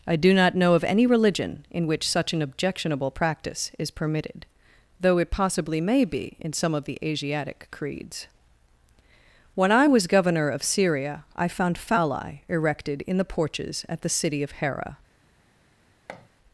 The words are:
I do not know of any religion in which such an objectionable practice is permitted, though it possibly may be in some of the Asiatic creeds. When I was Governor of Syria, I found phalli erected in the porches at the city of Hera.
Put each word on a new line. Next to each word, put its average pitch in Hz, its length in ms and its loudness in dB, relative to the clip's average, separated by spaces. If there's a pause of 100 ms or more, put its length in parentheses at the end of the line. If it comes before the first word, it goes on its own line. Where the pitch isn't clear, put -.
I 170 80 2
do 175 180 6
not 185 220 4
know 175 180 6
of 170 100 4
any 214 220 4
religion 214 680 2
in 170 160 -2
which 151 220 -2
such - 240 0
an 160 80 0
objectionable 143 720 -2
practice - 680 -4
is 160 140 -6
permitted, 156 540 -4 (540)
though 180 180 4
it 170 140 0
possibly 170 500 0
may 240 240 2
be - 340 -8
in 156 140 -6
some 160 200 0
of 147 120 -2
the 139 180 -10
Asiatic 147 680 -6
creeds. - 560 -10 (1300)
When 190 160 2
I 254 160 6
was 240 180 6
Governor 170 440 4
of 139 140 -4
Syria, 151 600 0 (120)
I 175 120 -2
found 180 300 0
phalli 143 720 -2
erected 151 600 -2
in 185 100 0
the 190 60 2
porches - 640 -4
at 165 140 -6
the 165 80 -4
city 151 320 -2
of 143 100 -6
Hera. - 460 -6 (1600)